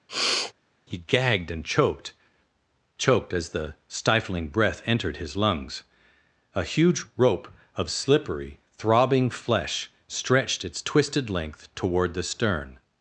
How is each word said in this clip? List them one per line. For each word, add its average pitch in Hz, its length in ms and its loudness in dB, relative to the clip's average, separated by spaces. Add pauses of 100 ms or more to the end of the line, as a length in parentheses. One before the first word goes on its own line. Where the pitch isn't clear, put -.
(880)
He 101 80 -8
gagged 104 540 0
and 80 160 -6
choked - 480 0 (800)
choked 113 380 2
as 87 160 -2
the 78 240 -6 (140)
stifling 98 600 0
breath 101 380 0
entered 113 320 0
his 80 180 -8
lungs. 87 460 -2 (760)
A 92 80 0
huge 160 400 2 (140)
rope 117 340 2 (240)
of 92 140 -2
slippery, 76 680 -2 (120)
throbbing 127 560 4
flesh - 640 -4 (180)
stretched - 560 0
its - 180 -8
twisted 143 480 0
length 80 460 -6
toward 90 380 0
the 87 100 -4
stern. 73 560 -2 (220)